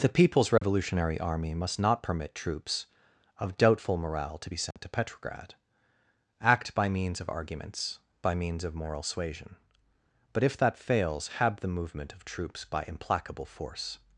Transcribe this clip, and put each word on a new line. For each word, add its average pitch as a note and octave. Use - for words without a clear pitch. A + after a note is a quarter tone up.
The C3
people's E3
revolutionary F#2
Army D#2+
must E2+
not G#2+
permit D#2+
troops -
of F#2+
doubtful A2
morale D#2
to -
be F2+
sent -
to -
Petrograd. -
Act A#2
by G#2
means F#2
of F2
arguments, -
by F2+
means E2+
of E2
moral D#2
suasion, -
but A2+
if C3+
that A#2+
fails, E2+
have A2
the -
movement E2
of -
troops -
by D#2
implacable E2
force. -